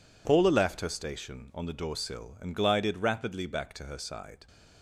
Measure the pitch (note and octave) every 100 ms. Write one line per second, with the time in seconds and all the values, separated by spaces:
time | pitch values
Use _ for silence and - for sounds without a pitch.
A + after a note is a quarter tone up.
0 | - - - D#3 F#3 C3 F#2 - F2 -
1 | D#2 C#2 - B1+ C2+ - E2+ D#2+ E2 D2
2 | - A#1 A#1 F2 F2+ F2 G#2 G#2 G#2 F#2
3 | A2 A2+ A2+ F#2 F2 D2+ C2+ - C#2 C#2
4 | - A#1 - - - - - -